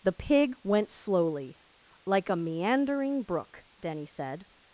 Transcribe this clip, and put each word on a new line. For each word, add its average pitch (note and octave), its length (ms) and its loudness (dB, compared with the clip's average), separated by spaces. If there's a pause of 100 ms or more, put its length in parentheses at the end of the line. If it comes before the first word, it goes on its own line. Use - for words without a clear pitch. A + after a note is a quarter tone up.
The F#3+ 80 4
pig C#4 520 4
went G#3 260 2
slowly, D#3+ 680 0 (460)
'Like G3 240 2
a F#3 60 0
meandering C4 840 0
brook,' - 420 -6 (180)
Denny D#3 240 -6
said. D3 400 -8 (280)